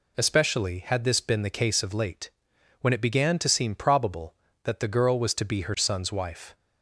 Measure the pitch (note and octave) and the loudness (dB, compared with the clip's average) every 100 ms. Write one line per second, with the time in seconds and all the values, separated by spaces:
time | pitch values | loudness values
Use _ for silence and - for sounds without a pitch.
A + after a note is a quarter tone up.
0 | _ - A#2+ D#3 D3+ B2+ F#2+ F2+ - B2 | _ -2 4 4 4 0 -2 -4 -2 0
1 | A#2+ A#2+ - A2 G2+ - A#2 - G2 G#2 | 2 0 0 0 0 0 0 0 -2 -2
2 | G#2 - - _ _ _ _ _ B2 B2 | -4 -6 -16 _ _ _ _ _ 0 2
3 | A#2 C3 D3 F3 - - A#2+ G2+ - C#3 | 0 2 2 0 0 0 0 0 2 4
4 | A2+ E2+ E2 _ _ _ - A2 A2 A2+ | 2 -4 -12 _ _ _ -6 -4 -2 2
5 | B2 B2+ A#2 - G#2 G#2 F2 G#2 - F#2+ | 2 2 0 -2 -2 -2 -2 -2 -2 -2
6 | F#2 G2 F2+ F2 - - _ _ | -2 -4 -6 -10 -18 -20 _ _